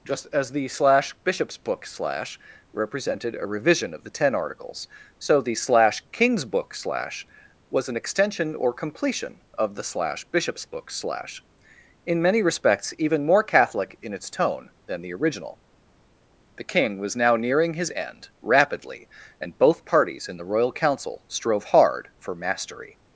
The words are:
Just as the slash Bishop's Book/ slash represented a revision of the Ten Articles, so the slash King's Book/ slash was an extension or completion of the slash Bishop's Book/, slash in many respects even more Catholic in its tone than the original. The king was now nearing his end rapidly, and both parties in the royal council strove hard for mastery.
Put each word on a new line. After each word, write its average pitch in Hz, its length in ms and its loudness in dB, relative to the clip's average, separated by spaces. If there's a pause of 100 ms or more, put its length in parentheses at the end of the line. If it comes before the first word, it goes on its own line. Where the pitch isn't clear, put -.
Just - 280 -6
as 135 180 0
the 139 160 -4
slash 139 460 4 (100)
Bishop's - 340 -2
Book/ - 280 -4
slash 78 540 -6 (340)
represented 110 640 -4
a - 100 -6
revision 104 480 0
of 76 100 -14
the - 60 -16
Ten 143 240 0
Articles, - 540 -6 (320)
so 147 220 4
the 117 140 -2
slash 113 460 4 (100)
King's 233 340 0
Book/ 95 280 -4
slash - 540 -6 (420)
was 131 180 0
an 123 80 -8
extension 170 600 -2
or 123 180 0
completion - 680 -6 (160)
of 104 180 -2
the - 80 -10
slash 78 480 -4
Bishop's 160 340 -2
Book/, - 240 -12
slash - 540 -8 (640)
in 170 160 0
many 190 200 2
respects 156 560 2
even 151 280 0
more 190 180 4
Catholic 117 580 2
in 107 120 -8
its 92 160 -10
tone 78 420 -2 (160)
than 90 140 -6
the 87 120 -8
original. 104 480 -4 (960)
The - 60 -12
king 120 340 0
was 98 180 -4
now 120 200 6
nearing 143 400 0
his 165 160 -6
end - 380 -8 (120)
rapidly, 104 680 2 (320)
and 87 180 -10
both 147 280 4
parties 113 420 0
in 90 100 -10
the 87 80 -12
royal 110 260 0
council - 560 -2
strove - 380 -2
hard 80 440 4 (100)
for 92 160 -8
mastery. 95 640 -8 (160)